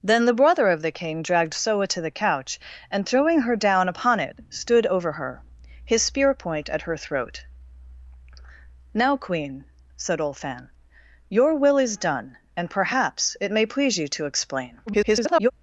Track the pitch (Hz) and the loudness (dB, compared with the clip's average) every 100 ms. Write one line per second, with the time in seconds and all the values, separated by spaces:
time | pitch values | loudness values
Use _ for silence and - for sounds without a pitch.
0 | 190 233 240 240 294 359 208 165 160 - | 4 4 4 6 4 6 2 2 -2 -6
1 | 165 160 160 175 165 - 220 208 196 185 | -8 -6 0 0 0 -2 -2 0 -2 -4
2 | 160 - 214 143 - - - - - 202 | -6 -2 -2 -2 -6 -14 -14 -20 -6 -6
3 | 196 254 302 330 233 226 208 190 185 175 | 0 2 4 2 0 0 2 2 0 0
4 | 240 220 135 - - - - 233 220 185 | 0 2 -2 -10 -16 -12 2 2 4 0
5 | 170 151 131 127 - - - - - 226 | -2 -6 -10 -10 -20 -20 -20 -20 -2 0
6 | - 277 277 262 180 156 147 151 - 160 | 0 2 0 0 -4 -6 -4 -8 -6 -8
7 | - 143 117 - - - - - - - | -4 -6 -6 -12 -18 -20 -20 -20 -20 -20
8 | - - - - - - - - - 214 | -20 -20 -20 -20 -20 -20 -20 -20 -8 0
9 | 254 277 - 170 143 135 - _ _ - | 2 0 -2 -6 -6 -12 -16 _ _ -10
10 | - 165 151 139 143 123 131 _ _ - | -4 -2 -4 -6 -10 -10 -14 _ _ -20
11 | - _ _ 202 285 311 285 277 254 202 | -20 _ _ 2 2 4 4 4 0 -2
12 | 175 135 131 - _ - 175 196 175 254 | -2 -2 -8 -20 _ -8 -4 -2 0 0
13 | 170 - - - 196 214 220 269 277 180 | -2 -2 -6 -4 -2 0 0 0 0 0
14 | 147 - 147 - - 135 127 - - 202 | -4 -4 -4 -4 -4 -6 -8 -14 -4 0
15 | 208 214 233 339 220 _ | 2 2 2 2 2 _